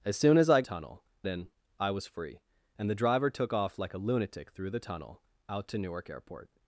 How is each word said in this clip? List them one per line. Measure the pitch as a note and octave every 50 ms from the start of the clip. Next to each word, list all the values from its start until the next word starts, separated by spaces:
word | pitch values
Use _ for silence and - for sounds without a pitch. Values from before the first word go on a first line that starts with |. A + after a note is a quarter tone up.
| _
As | G#2+ G2+
soon | - - D3 D#3 E3
as | D#3+ D#3+
I | D3+ C3
tunnel | B2+ - G2 E2+ D2+ - - - _ _ _ _ -
in | F#2+ F#2 F2 F2+ - _ _ _ _ _ _
I | G2+ G2+
was | G2 G2 -
free, | - _ F2 E2+ D2 - - _ _ _ _ _ _ _
and | - G#2+ G#2
the | G#2+
driver | G2 A#2 A#2 B2 C3 C#3 C#3+
took | - - B2+ A2+ -
off | G#2+ G2+ G2 -
like | - F#2+ F2 -
a |
lunatic | F#2 G2 A2 B2+ A#2+ G#2 F#2 - - C#2+ -
through | _ - F#2+ F#2+
the | G2+ -
tunnel, | - - F#2 E2 C#2+ A1 - - _ _ _ _ _
out | - G2+ G2+ G2
to | - -
Newark | G#2+ F#2+ F2+ E2+ F2 - -
Airport. | D2+ B1 _ - E2+ C2+ - _ _ _ _